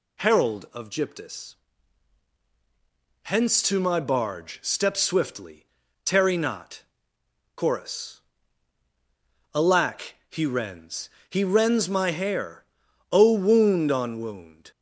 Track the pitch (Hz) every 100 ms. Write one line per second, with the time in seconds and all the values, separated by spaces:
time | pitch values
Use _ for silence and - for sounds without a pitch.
0 | _ _ 208 220 123 104 - 120 110 147
1 | 143 - 87 - - _ _ _ _ _
2 | _ _ _ _ _ _ _ _ _ _
3 | _ _ - 202 240 - - 196 185 170
4 | 139 131 110 90 82 - - - 196 196
5 | - 180 147 - 85 78 _ _ _ _
6 | - 190 190 175 147 95 80 - _ _
7 | _ _ _ _ _ - 165 113 - -
8 | - - _ _ _ _ _ _ _ _
9 | _ _ _ _ _ 151 170 185 139 -
10 | - _ _ - 151 123 107 87 82 -
11 | - _ _ 185 190 202 226 233 175 196
12 | 185 156 196 180 90 82 _ _ _ _
13 | _ 180 220 220 190 226 214 180 151 131
14 | 120 113 113 101 82 78 - _